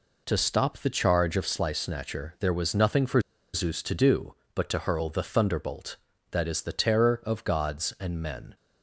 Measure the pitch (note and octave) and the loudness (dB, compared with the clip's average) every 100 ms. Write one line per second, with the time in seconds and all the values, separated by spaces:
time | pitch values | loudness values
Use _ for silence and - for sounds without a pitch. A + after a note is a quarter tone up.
0 | _ _ - G2+ - G#2+ C3+ - C#3 - | _ _ -2 -2 0 0 0 -2 -4 2
1 | G2 F2+ F2 F#2+ - - E2+ D#2 - D2+ | 4 4 4 0 -2 -2 -2 -2 -6 -6
2 | C#2 D2+ D2 _ F#2 F2 F2 G2+ G#2+ C#3 | -6 -8 -8 _ 0 0 0 4 4 4
3 | C3 C3 - _ _ - E2+ - - E2+ | 2 2 0 _ _ -4 -4 -4 -6 2
4 | C3+ D#2+ - - _ - F2+ - - E2 | 4 4 -2 -18 _ -6 -2 -2 -2 -2
5 | D#2+ E2 - A#2 G#2 D#2+ - C#2+ - - | -2 -4 0 2 2 0 -4 -8 -12 -16
6 | _ _ _ F2 E2 E2 - - A#2 A2 | _ _ _ -2 -2 -4 -6 -2 2 4
7 | A#2+ A#2+ A2 A2 - E2 D2+ D2 - - | 4 2 -4 -4 0 0 0 -4 -8 -6
8 | F#2 E2 D#2+ B1 G#1+ - _ _ | -6 -4 -4 -8 -12 -20 _ _